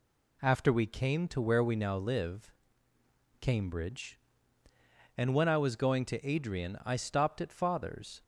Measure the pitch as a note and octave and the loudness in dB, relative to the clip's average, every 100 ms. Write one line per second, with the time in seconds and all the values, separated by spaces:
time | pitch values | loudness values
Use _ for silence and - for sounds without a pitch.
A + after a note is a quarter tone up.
0 | _ _ _ _ C3+ C3 C#3+ A#2 A2 - | _ _ _ _ 2 4 4 4 0 -2
1 | C3 D3+ F3 C3+ A2+ A#2 A#2+ A2+ G2+ F#2+ | -2 0 -2 -2 2 4 4 0 0 0
2 | G2 B2+ E2+ G2 - _ _ _ _ _ | -2 -2 -2 -6 -14 _ _ _ _ _
3 | _ _ _ _ - A#2 F#2+ E2+ E2+ C3 | _ _ _ _ -2 0 -2 -4 -6 -8
4 | - - _ _ _ _ _ _ _ _ | -14 -16 _ _ _ _ _ _ _ _
5 | - - B2+ C3+ E3 D#3 C#3 A2+ C3 C3 | -14 -4 0 2 4 4 2 0 0 2
6 | B2+ A#2 C#3 D#3 B2 F#2+ F2 G2+ - B2 | 0 -4 -2 -2 -2 -2 -4 -6 -4 -4
7 | - C#3+ D3+ - E3+ - F3 E3+ E2+ - | -2 0 0 0 -10 -2 -2 -2 -4 -8
8 | - - | -14 -16